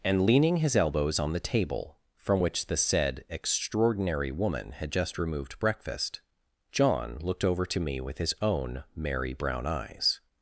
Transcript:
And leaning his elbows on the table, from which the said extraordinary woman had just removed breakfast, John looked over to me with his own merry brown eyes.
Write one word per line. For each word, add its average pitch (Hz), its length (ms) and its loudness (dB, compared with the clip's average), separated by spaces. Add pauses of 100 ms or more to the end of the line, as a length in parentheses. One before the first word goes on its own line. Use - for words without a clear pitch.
And 95 220 4
leaning 147 320 6
his 151 180 0
elbows 78 440 2
on 78 140 0
the 87 60 -2
table, 71 580 -2 (180)
from 98 260 2
which - 280 0
the 80 100 -2
said 71 500 0
extraordinary 92 1040 0
woman 76 400 -2
had 76 200 -6
just 90 260 -2
removed 78 420 -4
breakfast, - 640 -4 (500)
John 67 480 2
looked 87 240 -2
over 90 220 2
to - 140 -2
me 69 200 -2
with 67 180 -6
his 85 220 -2
own 67 440 -2 (100)
merry 65 400 -2
brown 65 320 -4
eyes. - 540 -4 (220)